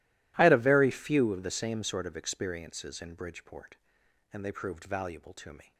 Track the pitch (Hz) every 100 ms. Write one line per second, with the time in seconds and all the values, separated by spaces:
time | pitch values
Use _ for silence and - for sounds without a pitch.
0 | _ _ _ - 170 131 123 139 135 -
1 | - 147 117 92 92 - 113 113 104 98
2 | 87 80 - - 98 85 82 - 73 -
3 | 85 85 87 85 _ 73 - - _ _
4 | _ _ _ 107 98 98 101 85 95 95
5 | 92 78 - - - 73 _